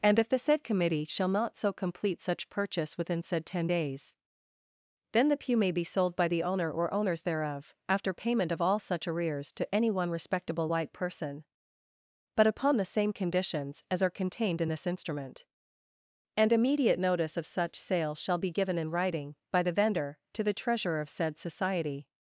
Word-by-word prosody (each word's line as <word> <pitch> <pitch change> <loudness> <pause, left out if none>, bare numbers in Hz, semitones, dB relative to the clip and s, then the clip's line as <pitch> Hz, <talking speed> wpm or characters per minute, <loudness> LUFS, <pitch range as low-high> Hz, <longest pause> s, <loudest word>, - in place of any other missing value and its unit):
And 210 +1 +7
if 225 0 +4
the 260 - +3
said 300 +3 +3
committee 170 -9 +1
shall 185 +4 +1
not 205 +5 0
so 205 - +1
complete 185 0 -3
such 175 -1 -3
purchase 180 -6 -2
within 170 0 -2
said 165 -2 -2
ten 170 -2 -1
days, 160 -5 -2 1.0
then 240 +6 +6
the 290 - +4
pew 250 -4 0
may 200 -5 +4
be 175 0 -1
sold 180 0 +1
by 175 -1 +3
the 170 -1 +1
owner 175 -2 0
or 170 +3 -1
owners 190 -5 0
thereof 155 -4 -3
(after 190 0 +1
payment 230 -5 0
of 170 - -2
all 190 +4 +4
such 180 -5 -3
arrears) 160 -4 -2
to - - -4
any 225 +2 +4
one 180 -4 0
respectable 165 -1 -2
white 165 -2 -1
person, 155 -5 -5 0.9
but 215 0 +7
upon 275 +6 +3
the 200 -5 +2
same 210 +2 +1
conditions 175 -7 -2
as 185 0 0
are 185 - +5
contained 185 0 -2
in 165 -1 0
this 160 +3 -3
instrument; 150 -7 -5 0.9
and 220 +1 +5
immediate 250 +1 +4
notice 180 -3 +1
of 165 - -2
such 170 -1 -2
sale 160 -5 0
shall 175 +2 0
be 190 - -1
given 185 -1 0
in 155 -1 -3
writing, 165 -4 -2 0.2
by 180 - +4
the 180 0 +1
vendor, 170 -8 +1
to 215 - -2
the 210 -1 +1
treasurer 195 -10 0
of 150 - -7
said 160 -2 -2
society." 165 -5 -3
180 Hz, 190 wpm, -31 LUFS, 165-200 Hz, 1.0 s, And